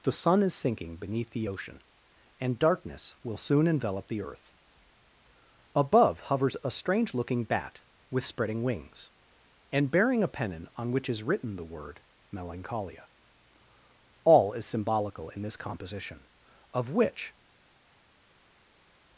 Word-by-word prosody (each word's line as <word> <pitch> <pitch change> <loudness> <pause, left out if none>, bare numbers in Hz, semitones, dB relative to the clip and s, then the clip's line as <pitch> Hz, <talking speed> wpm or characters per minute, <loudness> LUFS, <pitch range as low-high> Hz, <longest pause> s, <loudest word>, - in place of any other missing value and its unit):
The - - +1
sun 180 +3 +5
is 190 -3 +5
sinking 90 -10 +3
beneath 110 +5 -6
the 115 -1 -5
ocean, 95 -2 -8 0.6
and 125 -2 -2
darkness 160 +7 +1
will 110 -3 -6
soon 150 +3 +4
envelop 110 - -2
the 110 -3 -5
earth. - - -15 1.2
Above 145 +12 +5
hovers 135 -2 0
a 135 - -2
strange 200 - +1
looking 120 -1 -2
bat - - -3 0.3
with 130 0 -2
spreading 110 +2 -3
wings, 125 -4 -5 0.6
and 140 -1 +1
bearing 225 +6 +4
a 180 - +2
pennon 90 -4 -7
on 120 0 -5
which 135 +1 -1
is 110 -4 -3
written 110 -3 -2
the 85 - -10
word 80 -2 -14 0.3
"Melancholia." 90 -2 -9 1.2
All - - +8
is - - 0
symbolical 105 -6 +1
in 100 - -12
this 105 +1 -2
composition, - - -7 0.5
of - - -3
which - - 0
120 Hz, 130 wpm, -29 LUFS, 100-140 Hz, 1.2 s, All